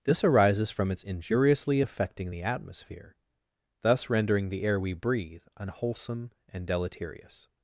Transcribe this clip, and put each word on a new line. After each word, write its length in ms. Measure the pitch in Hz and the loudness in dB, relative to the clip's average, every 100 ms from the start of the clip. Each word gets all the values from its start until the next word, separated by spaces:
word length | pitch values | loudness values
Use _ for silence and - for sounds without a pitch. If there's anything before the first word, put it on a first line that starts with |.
This 200 | - 165 | 0 2
arises 480 | 190 123 101 101 107 | 6 8 6 4 0
from 180 | - 95 | 0 -2
its 120 | 92 | -2
injuriously 800 | 98 92 - 117 139 143 - 139 | -6 -8 0 4 4 4 2 0
affecting 520 | 131 - 95 - 90 | 0 -2 -4 -4 -8
the 140 | 87 | -4
atmosphere; 760 | 90 123 95 90 - - - _ _ _ _ _ _ _ | -4 -6 -8 -16 -14 -16 -16 _ _ _ _ _ _ _
thus 280 | 110 127 - | 2 2 2
rendering 400 | 113 107 101 95 | 0 2 2 0
the 140 | 95 | -2
air 160 | 104 101 | 0 0
we 140 | 95 | -2
breathe 500 | 85 120 123 82 82 _ - | -4 -2 -2 -4 -14 _ -12
unwholesome 760 | 98 - 120 113 - 117 120 _ _ | -12 -6 -6 -6 -8 -10 -10 _ _
and 180 | 95 90 | -8 -2
deleterious. 800 | 90 87 - 82 - - - - _ | -2 -2 -6 -10 -10 -20 -20 -20 _